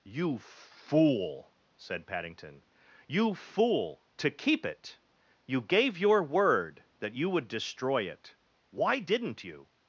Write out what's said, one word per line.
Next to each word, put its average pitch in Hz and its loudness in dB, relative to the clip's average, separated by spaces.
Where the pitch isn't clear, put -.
"'You 139 -2
fool!' 104 0
said 85 -10
Paddington. 85 -10
'You 202 0
fool, 165 0
to 147 0
keep - -2
it! - -10
You 127 -2
gave 196 2
your 202 4
word 135 2
that 107 -6
you 143 -2
would 165 0
destroy 120 -2
it! 80 -10
Why 190 0
didn't 190 -4
you?' 73 -16